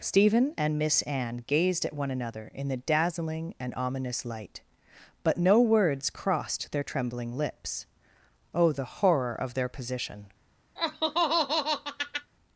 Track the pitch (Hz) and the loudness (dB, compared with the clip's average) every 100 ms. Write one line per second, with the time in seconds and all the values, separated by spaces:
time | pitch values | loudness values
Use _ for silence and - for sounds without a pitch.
0 | - 196 208 226 277 330 151 151 151 - | 2 6 6 6 2 2 0 2 2 0
1 | - 139 120 120 - 151 185 175 - 147 | 0 -2 -2 -6 0 2 2 0 -4 -2
2 | 139 131 117 110 107 - 139 127 - 151 | -2 -2 -4 -6 -10 -6 -4 -4 0 2
3 | 170 170 160 160 165 - 127 - 127 131 | 2 -2 -4 -4 -8 -6 -6 -4 -4 -2
4 | 131 120 120 113 101 - _ _ _ - | -4 -6 -6 -8 -10 -16 _ _ _ -20
5 | - _ 165 - 175 220 240 220 185 135 | -20 _ -2 2 6 6 6 4 4 0
6 | - - 196 156 117 - - 147 143 147 | -4 -4 -2 -2 -2 -8 -4 -4 -2 -2
7 | 123 123 120 123 147 - - - - _ | -4 -4 -6 -2 -4 -4 -10 -10 -12 _
8 | _ _ _ _ _ - 170 139 127 - | _ _ _ _ _ 2 2 2 -6 2
9 | 190 151 123 - 127 127 127 - 120 127 | 4 4 2 -2 -4 -2 -2 -4 -6 -6
10 | - 104 101 _ _ _ _ - 330 - | -6 -10 -16 _ _ _ _ -6 -6 -2
11 | 320 320 311 330 277 320 294 302 294 - | -4 0 2 2 0 -2 -2 -4 -6 -10
12 | 285 285 _ _ _ | -8 -8 _ _ _